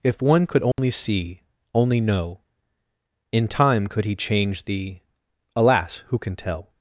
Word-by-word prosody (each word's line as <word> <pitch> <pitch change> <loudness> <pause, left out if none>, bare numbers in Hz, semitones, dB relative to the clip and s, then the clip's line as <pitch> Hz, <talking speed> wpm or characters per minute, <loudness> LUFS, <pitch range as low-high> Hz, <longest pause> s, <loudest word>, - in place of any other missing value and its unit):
If 130 0 0
one 160 +6 +5
could 140 -5 +1
only 125 +1 +1
see 95 -6 -3 0.3
only 120 0 +3
know 95 -5 -2 0.9
in 115 -1 +2
time 110 -2 +3
could 105 +1 -3
he 105 -1 -2
change 100 -2 -1
the? 95 -2 -6 0.6
Alas! - - +3
who 125 -2 -1
can 95 -4 -7
tell?" - - -8
110 Hz, 150 wpm, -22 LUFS, 95-125 Hz, 0.9 s, one